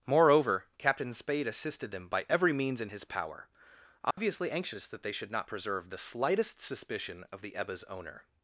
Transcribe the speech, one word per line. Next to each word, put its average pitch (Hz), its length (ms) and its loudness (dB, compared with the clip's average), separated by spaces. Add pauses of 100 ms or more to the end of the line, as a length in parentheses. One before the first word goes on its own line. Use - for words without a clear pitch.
Moreover, 143 600 8 (120)
Captain 135 360 0
Spade 143 340 -2
assisted 110 440 -6
them 90 180 -8
by 95 220 -2
every 170 240 4
means 135 280 0
in 104 100 -6
his 101 160 -10
power, 82 440 -6 (560)
obviously 185 460 0
anxious 143 380 -4
that 107 140 -12
they 104 100 -4
should 101 180 -6
not 107 180 -2
preserve 95 440 -4
the 92 80 -6
slightest 175 600 0
suspicion 98 720 -6
of 95 100 -12
the 98 140 -10
Ebba's 95 300 -4
owner. 92 400 -12 (180)